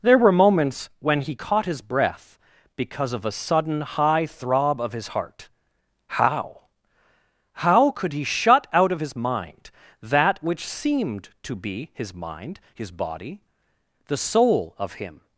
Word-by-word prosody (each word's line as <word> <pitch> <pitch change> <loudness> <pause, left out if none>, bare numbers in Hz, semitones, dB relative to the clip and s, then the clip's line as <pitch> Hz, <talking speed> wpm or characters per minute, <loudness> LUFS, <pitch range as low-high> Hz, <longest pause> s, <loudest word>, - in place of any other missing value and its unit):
There 250 +3 +8
were 230 -5 +7
moments 180 -8 +4
when 150 -1 +1
he 145 +1 -7
caught 205 - -1
his 160 -8 -4
breath 105 - -2 0.4
because 140 -3 -4
of 115 -3 -6
a 110 - -3
sudden 160 +4 -1
high 155 +2 +1
throb 140 -2 -1
of 120 -1 -4
his 115 -3 -8
heart. - - -7 0.6
How - - 0 1.1
How 240 +11 +7
could 185 - -5
he 145 0 -4
shut 240 - +4
out 185 +2 +5
of 170 - -4
his 140 -4 -7
mind 115 -10 -6 0.3
that 145 - +3
which 165 0 -4
seemed 235 - -3
to - - -8
be 105 - -8
his 105 -8 -9
mind 90 - -11
his 105 -6 -10
body 90 - -8 0.7
the - - -3
soul 230 +1 +2
of - - -6
him! - - -12
150 Hz, 150 wpm, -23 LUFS, 120-185 Hz, 1.1 s, There